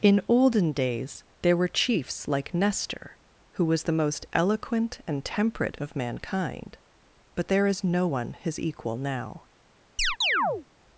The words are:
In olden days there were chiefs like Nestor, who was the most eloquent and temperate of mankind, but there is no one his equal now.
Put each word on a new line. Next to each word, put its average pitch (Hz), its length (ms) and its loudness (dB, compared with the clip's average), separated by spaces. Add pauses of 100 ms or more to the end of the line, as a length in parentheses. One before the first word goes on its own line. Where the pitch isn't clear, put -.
In 202 260 8
olden 233 440 4
days 127 520 -2 (200)
there 175 120 6
were 175 120 2
chiefs - 600 -2
like 139 280 -2
Nestor, - 640 -2 (320)
who 175 140 2
was 160 180 2
the 165 100 0
most 156 400 0
eloquent 220 760 0
and 143 200 -4
temperate - 520 -2
of - 180 -8
mankind, 127 800 -4 (580)
but 175 120 -2
there 196 200 4
is 196 160 0
no 180 240 2
one 127 240 -2
his - 260 -6
equal 117 380 -4
now. 131 480 -6 (1500)